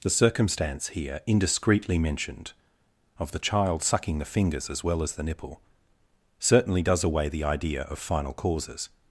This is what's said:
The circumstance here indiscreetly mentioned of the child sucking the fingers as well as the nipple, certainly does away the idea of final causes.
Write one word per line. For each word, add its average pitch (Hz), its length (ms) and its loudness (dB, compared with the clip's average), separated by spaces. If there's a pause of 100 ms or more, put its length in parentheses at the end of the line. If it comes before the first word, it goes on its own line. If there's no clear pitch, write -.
The - 60 2
circumstance 98 800 2
here 71 380 -6
indiscreetly 104 720 2
mentioned - 540 -4 (680)
of 82 120 -6
the - 80 -8
child 95 440 0
sucking - 340 0
the 73 80 -4
fingers 85 440 0
as 71 140 -6
well 85 200 0
as 76 100 -4
the - 80 -8
nipple, 78 400 -8 (760)
certainly 104 420 4
does 87 220 2
away 78 260 0
the 76 140 -4
idea 73 400 -2
of 76 160 -10
final 71 340 -2
causes. - 560 -4 (200)